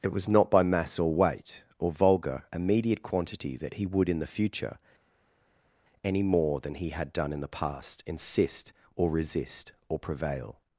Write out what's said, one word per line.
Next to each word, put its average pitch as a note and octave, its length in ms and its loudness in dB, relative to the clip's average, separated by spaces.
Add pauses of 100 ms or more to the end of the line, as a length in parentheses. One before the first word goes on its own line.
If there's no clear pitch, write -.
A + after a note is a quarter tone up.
It G2 80 0
was - 160 -4
not G#2 220 6
by F#2+ 140 8
mass F2+ 340 0
or E2 160 2
weight D#2+ 500 0 (140)
or E2+ 140 0
vulgar D#2+ 600 2
immediate G#2 520 0
quantity E2+ 540 -4
that - 180 -8
he G2+ 100 -2
would F#2 240 2
in E2+ 80 2
the D#2 80 -2
future, - 540 -4 (1200)
any G2 200 0
more D#2+ 360 2
than C#2+ 160 -8
he E2 120 -6
had D2+ 240 -6
done D2+ 200 -2
in D2 100 -6
the C#2 60 -8
past, - 580 -8
insist - 680 -2 (240)
or F2 120 0
resist D#2+ 640 -4 (160)
or D#2 120 -4
prevail. C#2 600 -6 (180)